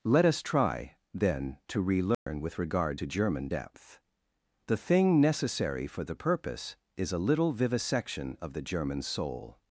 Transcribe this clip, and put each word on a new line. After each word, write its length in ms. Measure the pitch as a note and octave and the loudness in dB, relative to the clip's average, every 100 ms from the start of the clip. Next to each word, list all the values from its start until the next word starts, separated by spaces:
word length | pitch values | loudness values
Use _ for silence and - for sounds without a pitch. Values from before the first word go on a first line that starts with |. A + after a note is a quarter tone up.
Let 220 | A2 C#3+ | 4 4
us 160 | F3 D3+ | 4 2
try, 540 | - D3+ G#2+ A#1+ B1 _ _ | 0 2 2 0 -8 _ _
then, 460 | - F#2+ C#2+ C2+ C2+ - | 0 0 2 -4 -8 -4
to 120 | G#2 | -2
relearn 640 | F#2 F#2 F#2 - - D2+ | 2 2 2 -2 -2 -6
with 160 | D#2 - | -4 -4
regard 420 | E2+ F#2 D#2+ D2 | -2 0 -2 -4
to 80 | C#2+ | -4
German 420 | F#2 G#2+ C#2+ C2+ | 0 0 0 -4
depth; 520 | C#2+ G#1 - - - _ _ _ _ _ _ - | -6 -6 -18 -20 -20 _ _ _ _ _ _ -4
the 100 | A2+ | -4
thing 460 | - F3+ F#3+ D#3+ | 2 4 6 6
necessary 680 | D3 D3+ C#3 - E2 C2 C#2 | 6 2 -4 -2 -2 -2 -6
for 160 | - | -6
the 120 | D#2 E2 | -6 -4
purpose 600 | D#3 F3 - A#1+ - - _ - | -2 -2 -4 -8 -12 -16 _ -6
is 160 | F#2+ | -2
a 140 | F2 G2 | 0 2
little 260 | D3+ E3 | 2 2
vivisection 840 | A2+ B2 A#2+ - B2+ - - C2+ - | 0 0 0 -2 -4 -4 -8 -8 -8
of 140 | D#2 | -8
the 80 | D2 | -8
German 400 | C2+ E2+ C#2 C#2 | -4 -2 -2 -4
soul. 580 | - - D2+ B1 A1+ - _ | -4 -4 -4 -6 -12 -20 _